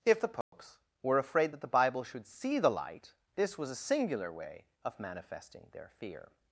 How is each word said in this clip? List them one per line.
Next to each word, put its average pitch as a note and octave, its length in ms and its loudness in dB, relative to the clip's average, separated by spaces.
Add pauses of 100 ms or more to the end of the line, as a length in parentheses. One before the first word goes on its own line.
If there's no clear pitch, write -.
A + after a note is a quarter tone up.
If A3 200 6
the - 80 0
Popes - 480 -12 (260)
were C3 140 4
afraid D#3 340 2
that C#3+ 100 -14
the C3 140 -6
Bible B2+ 300 4
should A2+ 240 -12
see C4+ 320 -2
the D#3+ 100 6
light, E2 440 -6 (200)
this G3 240 0
was C#3 140 -4
a B2 40 -6
singular D3+ 560 -2
way D#2 340 -12 (180)
of A#2+ 160 -6
manifesting F2 720 -12
their - 180 -16
fear. F2 400 -14 (220)